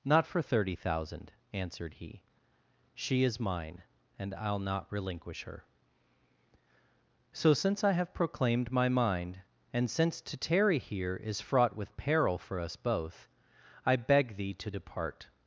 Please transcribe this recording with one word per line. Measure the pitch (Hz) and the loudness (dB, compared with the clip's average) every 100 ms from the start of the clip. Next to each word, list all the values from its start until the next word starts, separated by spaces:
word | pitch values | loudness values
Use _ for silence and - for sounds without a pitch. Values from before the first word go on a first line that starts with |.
"Not | 139 156 | 6 4
for | 160 180 | 4 -4
thirty | - 117 95 | 2 2 2
thousand," | 87 92 80 80 78 - _ _ | -2 0 -2 -2 -10 -12 _ _
answered | 98 90 - 82 | -6 -6 -6 -10
he. | - 85 - _ _ _ _ _ _ _ | -10 -14 -14 _ _ _ _ _ _ _
"She | - - 127 | -10 -2 2
is | 127 107 | 2 0
mine, | 104 87 80 - - _ _ - | -2 -2 -4 -12 -20 _ _ -8
and | 98 | -6
I'll | 95 107 101 | -4 -2 -2
not | 98 98 - | 0 -4 -4
relinquish | 104 95 87 - 78 | -6 -4 -6 -8 -10
her. | - 85 - _ _ _ _ _ _ _ _ _ _ _ _ _ _ _ _ | -12 -14 -18 _ _ _ _ _ _ _ _ _ _ _ _ _ _ _ _
So | - 160 | 2 4
since | 147 196 202 | 6 2 2
I | 202 | 2
have | 180 175 | 2 -2
proclaimed | - 165 - 123 120 120 | -2 -4 2 2 2 2
my | 127 127 | 0 2
mind, | 127 113 90 87 92 - _ _ | 2 2 0 -2 -8 -16 _ _
and | 123 123 | -2 0
since | - 165 - | 2 0 0
to | - - | -10 -10
tarry | - 175 208 151 | 0 2 2 2
here | - 98 90 | -2 -4 -2
is | 92 107 104 | -4 -6 -8
fraught | - 131 120 | 2 4 4
with | 107 101 - | 2 -8 -6
peril | - 156 120 90 | 0 2 2 0
for | - 92 | -4 -4
us | 85 | -4
both, | - 120 101 80 - - _ _ - - - | -4 -2 0 -2 -10 -20 _ _ -20 -20 -4
I | - | 0
beg | 127 117 143 127 | 0 4 4 4
thee | 101 98 | -4 -6
to | 98 107 | -4 -6
depart." | 98 - - 82 - - _ | -8 -8 -6 -6 -6 -20 _